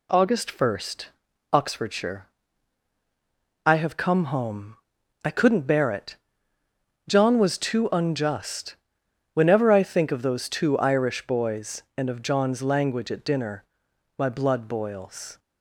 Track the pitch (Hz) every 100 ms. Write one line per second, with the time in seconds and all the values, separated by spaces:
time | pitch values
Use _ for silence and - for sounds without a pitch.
0 | _ 180 190 233 - - 123 101 - -
1 | - _ _ _ _ 147 - - 110 -
2 | 90 98 - _ _ _ _ _ _ _
3 | _ _ _ _ _ _ 160 160 165 -
4 | - 185 151 135 117 104 104 110 _ _
5 | _ _ 151 - 240 220 131 151 135 101
6 | - - _ _ _ _ _ _ _ _
7 | - 202 220 240 190 - - 226 226 175
8 | 170 147 151 123 - - - - _ _
9 | _ _ _ - 160 208 233 202 185 180
10 | 151 135 131 123 - - 160 139 135 135
11 | 127 - - 123 117 107 104 - _ -
12 | 131 120 117 139 131 123 135 143 143 123
13 | 113 113 - 139 113 101 _ _ _ _
14 | _ - 135 123 135 127 110 117 107 98
15 | 92 - - - _ _